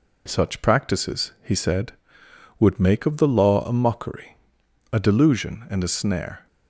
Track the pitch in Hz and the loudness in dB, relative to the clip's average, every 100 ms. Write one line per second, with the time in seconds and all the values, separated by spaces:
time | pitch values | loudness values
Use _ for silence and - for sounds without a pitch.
0 | _ _ - - 82 - - 120 - 95 | _ _ -8 -4 -4 -2 0 0 0 -4
1 | - - - _ - 95 - 90 - _ | -4 -8 -10 _ -6 -4 -2 -4 -6 _
2 | _ _ - - - _ 104 - 92 107 | _ _ -20 -20 -20 _ 2 4 2 2
3 | 156 151 151 117 101 101 - 120 120 113 | -2 0 2 4 4 2 0 0 0 -2
4 | - - - _ _ _ _ _ _ 110 | -10 -14 -18 _ _ _ _ _ _ 0
5 | 101 104 156 113 73 - - 98 90 - | 2 4 4 2 -4 -12 -8 -4 -4 -4
6 | 104 90 - - _ _ | -4 -4 -6 -14 _ _